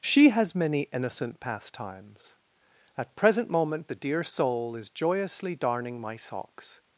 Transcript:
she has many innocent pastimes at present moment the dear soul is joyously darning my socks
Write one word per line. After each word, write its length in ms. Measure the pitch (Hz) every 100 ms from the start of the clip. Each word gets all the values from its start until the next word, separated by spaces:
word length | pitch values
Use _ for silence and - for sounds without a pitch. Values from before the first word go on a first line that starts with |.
she 280 | - 285 294
has 260 | 226 208
many 340 | 185 160 147 -
innocent 480 | 127 127 - 120 -
pastimes 920 | 127 104 - - 104 95 104 104 - _ _ _ _ _ _ -
at 180 | 120
present 340 | - 214 214 -
moment 400 | 170 156 156 160
the 80 |
dear 280 | 123 139 156
soul 520 | 170 - 135 120 117
is 140 | 117 104
joyously 680 | - 160 190 196 - 190
darning 440 | 170 131 120 123 120
my 160 | 110
socks 640 | 110 - 101 - - - - _